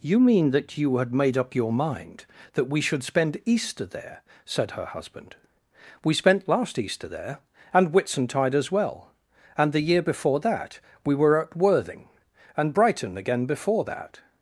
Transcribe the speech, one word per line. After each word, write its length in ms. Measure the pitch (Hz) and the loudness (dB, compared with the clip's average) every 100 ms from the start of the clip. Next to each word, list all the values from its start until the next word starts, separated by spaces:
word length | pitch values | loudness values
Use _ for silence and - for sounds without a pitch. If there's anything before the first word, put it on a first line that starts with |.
"You 160 | 139 220 | 2 4
mean 300 | 254 214 147 | 6 6 4
that 300 | 135 - - | 2 -2 -2
you 180 | 147 123 | 0 0
had 160 | 123 | 0
made 240 | 127 139 127 | 0 2 2
up 160 | 127 | 0
your 180 | 127 113 | -2 0
mind 540 | 117 156 98 - - - - - | 0 -2 -4 -10 -20 -20 -20 -6
that 160 | - 131 | -2 0
we 120 | 151 | -2
should 220 | - 147 | 0 -4
spend 360 | - 175 160 147 | 0 0 0 -2
Easter 400 | - 233 - - | 0 0 0 -8
there," 380 | 92 - - - _ - | -10 -10 -14 -18 _ -20
said 260 | - - 107 | -6 -4 -4
her 140 | - | -6
husband; 500 | 85 82 - - - - _ _ _ _ - - | -8 -10 -12 -18 -18 -20 _ _ _ _ -20 -4
"we 120 | 156 | 0
spent 320 | 156 185 190 - | 4 4 4 2
last 320 | 190 240 - | 0 0 -4
Easter 280 | 98 - 85 | -6 -8 -10
there, 340 | 80 95 151 _ _ - | -10 -10 -12 _ _ 2
and 140 | 180 175 | 2 4
Whitsuntide 680 | 180 - - 123 139 131 | 2 0 -2 -2 0 0
as 180 | 143 131 | 0 0
well, 400 | 190 185 62 - _ _ _ _ - | -2 -2 -6 -20 _ _ _ _ 0
and 160 | 151 | 0
the 80 | 151 | 0
year 200 | 151 175 | 0 0
before 380 | 170 143 151 139 | 0 -2 -2 0
that 400 | 226 202 - - _ _ | -2 -4 -8 -16 _ _
we 100 | 143 | -4
were 240 | 143 151 156 | 2 2 2
at 160 | 160 | -2
Worthing, 540 | 165 196 175 82 - - _ _ _ - - | 0 2 2 -2 -14 -20 _ _ _ -8 -4
and 180 | 156 | 0
Brighton 460 | 147 226 - 107 92 | 2 2 2 -8 -6
again 280 | 98 123 127 | -4 -2 -2
before 380 | 147 - 214 101 | -4 -2 -2 -4
that. 340 | - 82 - _ _ | -10 -14 -20 _ _